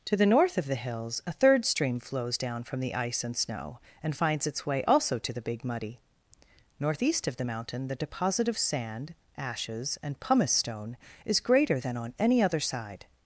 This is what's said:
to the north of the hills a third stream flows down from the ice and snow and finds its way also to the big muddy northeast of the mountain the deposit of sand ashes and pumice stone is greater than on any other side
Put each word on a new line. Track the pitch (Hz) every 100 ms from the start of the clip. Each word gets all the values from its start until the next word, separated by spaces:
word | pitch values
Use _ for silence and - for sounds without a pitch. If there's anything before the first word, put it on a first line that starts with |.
to | - 196
the |
north | 202 240 349 196
of |
the | 139
hills | 131 123 113 117 - -
a |
third | - 269 269
stream | - - 139 123
flows | - 135 120 117
down | 127 120
from | 120 131
the | 127
ice | 107 120 -
and | 120 120
snow | - 104 73 123 - -
and | 156
finds | 143 160 151 156
its | - -
way | 139
also | - 285 - 120
to | -
the | 117
big | 113 117
muddy | 127 117 107 123 _ _ _ _ _ _ _ _
northeast | 143 151 262 330 -
of | 127
the |
mountain | 123 113 117 123 131
the | 135
deposit | 147 - 185 190 233
of | 214
sand | - 139 113 110 151 170 _ -
ashes | 135 117 - 113 139 -
and | 147 143
pumice | - 262 147
stone | - - 110 107 123 - -
is | - 208
greater | - 254 302 135
than | 127 120
on | 117 -
any | 233 247
other | 190 156
side | - 123 107 98 - _